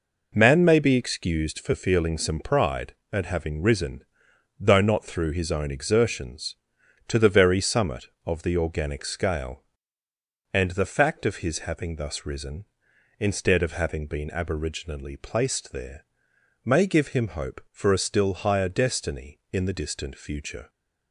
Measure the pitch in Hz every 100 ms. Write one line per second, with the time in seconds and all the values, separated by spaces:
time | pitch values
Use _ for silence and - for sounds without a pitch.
0 | _ _ _ 104 113 160 175 160 143 127
1 | - - 92 82 78 - - 82 - 90
2 | 82 80 - 78 - 143 90 64 62 _
3 | _ 104 87 87 78 76 98 101 76 64
4 | _ _ _ _ _ _ 101 98 104 107
5 | - - 82 87 82 78 73 69 - 107
6 | 117 - 64 64 - - _ _ _ _
7 | - 117 110 98 92 95 - 123 92 58
8 | - _ - 82 90 85 82 80 73 71
9 | - - 101 80 65 65 _ _ _ _
10 | _ _ _ _ _ 98 92 87 92 -
11 | 147 - 107 - 87 - - 82 85 76
12 | 73 - 73 71 71 76 - _ _ _
13 | _ _ 104 - - 90 85 - 82 80
14 | 73 76 76 85 85 78 78 - - 71
15 | 69 69 - 113 127 - - 69 62 67
16 | _ _ _ _ _ _ 110 139 196 160
17 | 143 131 110 82 65 - - - 101 95
18 | - 107 98 92 104 101 92 90 127 -
19 | - 67 69 - _ 98 92 90 73 -
20 | 71 - - 73 - - 55 _ _ _
21 | _